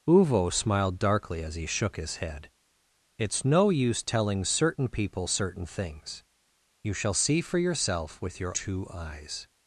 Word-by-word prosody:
Uvo 135 Hz, -, +7 dB
smiled 100 Hz, -4 st, +1 dB
darkly 100 Hz, -5 st, 0 dB
as 80 Hz, 0 st, -8 dB
he 80 Hz, -2 st, -7 dB
shook -, -, -1 dB
his -, -, -6 dB
head. 75 Hz, -2 st, -9 dB, 0.7 s
"It's 110 Hz, +1 st, -1 dB
no 180 Hz, +9 st, +6 dB
use 130 Hz, -, +2 dB
telling 105 Hz, -4 st, 0 dB
certain 155 Hz, -, +2 dB
people 95 Hz, -5 st, -4 dB
certain 95 Hz, -1 st, -1 dB
things. 80 Hz, -5 st, -9 dB, 0.6 s
You 105 Hz, -, -3 dB
shall 100 Hz, +2 st, -1 dB
see 145 Hz, -, +4 dB
for 175 Hz, +1 st, -1 dB
yourself 115 Hz, -, -1 dB
with 90 Hz, 0 st, -8 dB
your 90 Hz, -1 st, -3 dB
two 95 Hz, +1 st, -4 dB
eyes." 75 Hz, -4 st, -10 dB
100 Hz, 155 wpm, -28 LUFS, 85-120 Hz, 0.7 s, Uvo